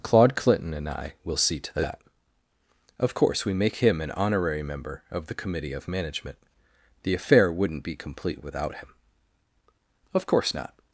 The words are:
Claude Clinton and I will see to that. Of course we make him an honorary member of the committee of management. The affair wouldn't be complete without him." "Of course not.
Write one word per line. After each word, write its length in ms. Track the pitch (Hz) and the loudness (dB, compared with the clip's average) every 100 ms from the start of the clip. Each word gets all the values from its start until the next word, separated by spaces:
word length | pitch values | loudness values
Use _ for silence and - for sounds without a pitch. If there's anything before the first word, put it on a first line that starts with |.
Claude 320 | - 113 123 | 6 6 6
Clinton 380 | - 127 104 82 | 6 2 2 0
and 160 | 76 73 | -6 -6
I 240 | 71 73 - | -6 -10 -10
will 140 | - 76 | -6 -2
see 220 | - 76 | -2 -2
to 120 | - 85 | -6 -4
that. 240 | 76 - _ _ _ _ _ _ _ _ _ - | -4 -6 _ _ _ _ _ _ _ _ _ -4
Of 160 | 123 | -4
course 320 | - - - 104 | 2 2 2 -2
we 80 | |
make 220 | 92 107 - | 0 0 4
him 260 | 120 80 | 2 2
an 100 | 78 | -4
honorary 500 | - 101 101 85 76 | -2 0 0 0 -2
member 420 | 73 71 69 71 _ | -6 -8 -8 -12 _
of 160 | 90 85 | -8 -6
the 80 | |
committee 380 | - 98 85 73 | -8 -4 -4 -4
of 160 | 67 - | -8 -6
management. 500 | 92 80 - 71 - _ _ _ _ _ _ | -4 -4 -8 -12 -16 _ _ _ _ _ _
The 100 | 95 | -2
affair 380 | 90 - 131 92 | -2 6 6 6
wouldn't 320 | 85 95 78 | 2 -2 -2
be 120 | 78 - | -8 -10
complete 460 | 78 - 87 - | -10 -6 -6 -6
without 340 | 73 69 76 - | -10 -6 -6 -8
him." 180 | - _ _ _ _ _ _ _ _ _ _ _ _ | -16 _ _ _ _ _ _ _ _ _ _ _ _
"Of 120 | 185 - | -2 2
course 280 | 165 - | 2 2
not. 200 | 73 - _ _ | -6 -10 _ _